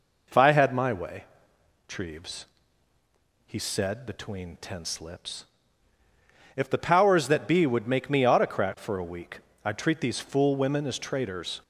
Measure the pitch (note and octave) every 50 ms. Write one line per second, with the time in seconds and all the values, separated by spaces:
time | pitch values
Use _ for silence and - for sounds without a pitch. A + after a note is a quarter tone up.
0 | _ _ _ _ _ _ - B2 C3 D3 D3+ D3 C#3 C3 B2+ B2+ B2+ B2+ A2 E2+
1 | E2+ - - G2+ - _ _ _ _ _ _ _ _ _ _ _ _ _ - -
2 | F#2+ E2+ D2+ D#2+ F2+ - - - - _ _ _ _ _ _ _ _ _ _ _
3 | _ _ _ _ _ _ _ _ _ _ - G#2+ - - - - G2+ F#2+ G#2 B2
4 | C3 A2 G2+ - - - G2+ F#2 F2+ E2+ E2 _ - - G2+ F2 E2 - - -
5 | D#2 E2 F2 - _ - - - - _ _ _ _ _ _ _ _ _ _ _
6 | _ _ _ _ _ _ _ _ _ _ _ C3+ C3+ - - B2 - - E3+ F3+
7 | G#3 G3+ F#3 E3+ C3 B2 D3+ - G#2+ - D#3+ F#3 E3+ C3+ A#2 A#2+ G#2 A#2 C3 C3
8 | - - C#3+ C#3 B2+ A#2+ C#3+ G3 A3 - - - G#2 F#2+ G2+ - - - G2+ F#2
9 | F2+ E2+ F2 F2 E2+ _ - - _ _ _ _ _ G#2 G#2+ - - E3 D#3+ -
10 | - B2 G#2+ - - - - C#3 C#3 C#3+ C#3 C3+ C3+ C3+ C#3+ D3 D3+ C3+ A2 -
11 | - - C#3+ C3+ B2+ G2 F#2 F2+ E2 - - - _